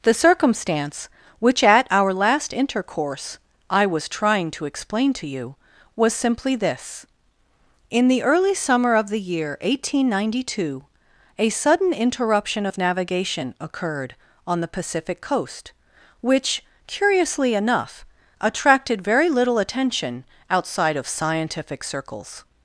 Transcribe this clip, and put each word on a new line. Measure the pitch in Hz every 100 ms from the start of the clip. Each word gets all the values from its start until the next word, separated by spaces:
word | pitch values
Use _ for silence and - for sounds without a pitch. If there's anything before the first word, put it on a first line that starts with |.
The | 226
circumstance | 226 330 359 277 220 - 151 147 - - _ - _
which | 233 254
at | 220 220 262
our | 196 196
last | 185 202 285 -
intercourse | - 277 214 - - 147 135 - - _ _ _
I | 190 202
was | 160 -
trying | - 214 214 165
to | -
explain | 147 - - 214 277
to | 262
you | 151 131 123 143 _ _ _
was | - 226
simply | - 240 233 269
this: | 254 190 127 - - - _ _ _ _ _ _ _ _
In | 233 254
the | 254
early | - 330 381
summer | 381 - 247 240
of | 226 208
the | 220
year | 185 170 151 139
eighteen | 196 277 - 277 262
ninety | 196 220 240 254 -
two | 160 135 143 _ _ _ _ -
a | 220
sudden | - 294 339 370
interruption | 285 240 - 226 208 - 220 202
of | 190
navigation | 180 180 180 185 185 - 131 -
occurred | 156 - 170 147 127 - _ _ -
on | 175
the | 165 196
Pacific | - 165 - 175
coast, | - 269 131 - - _ _ _ - _
which, | 233 262 - - _ _ -
curiously | - 403 381 339 - 262
enough, | 214 220 185 113 - - _ _ _
attracted | 214 - 294 269 - 220
very | 185 240 339
little | 254 247 233
attention | 190 254 262 - 135 120 - _ _
outside | 185 - - 160 147
of | -
scientific | - 160 160 160 - - 139 -
circles. | 139 - 110 104 - _ _